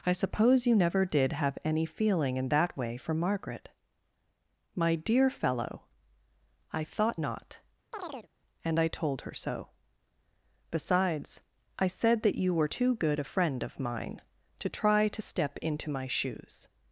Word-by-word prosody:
I 180 - +4
suppose 235 +7 +4
you 240 -1 +5
never 190 0 +4
did 145 -7 +2
have 140 -2 -1
any 155 +1 +1
feeling 160 -6 0
in 130 0 -2
that 155 +4 +2
way 120 -3 -4
for 160 +5 -4
Margaret?"" 180 +5 -3 1.1
My 165 -2 +2
dear 230 +11 +3
fellow!" 125 - -3 0.9
"I 160 - -1
thought 215 +8 -1
not; - - -5 1.1
and 165 0 0
I 165 - +4
told 150 -5 -3
her - - -10
so. - - -3 1.0
Besides, 170 -1 +1 0.4
I 190 - +3
said 230 +4 +3
that 210 - +3
you 185 -1 +1
were 155 -2 +2
too 250 +9 +1
good 150 -6 0
a - - -2
friend 145 -6 0
of - - -9
mine 120 -3 -5 0.4
to - - -3
try 210 0 +3
to 215 - -4
step 150 -8 0
into 150 -1 -3
my 130 -1 -4
shoes. - - -1
165 Hz, 155 wpm, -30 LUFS, 150-205 Hz, 1.1 s, you